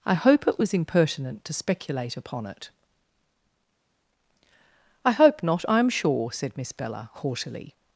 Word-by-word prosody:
I - - +2
hope 265 +10 +5
it - - +2
was 205 - 0
impertinent 165 -2 0
to 160 - -8
speculate 145 -9 -4
upon 125 -2 -9
it?' 100 - -14 2.3
'I 250 - +6
hope 300 -3 +6
not, 165 +1 0
I 220 +1 +5
am 250 +1 +4
sure,' 140 - 0
said 140 +2 -6
Miss 130 -2 -8
Bella, 110 0 -9
haughtily. 130 -4 -7
155 Hz, 145 wpm, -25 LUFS, 125-205 Hz, 2.3 s, I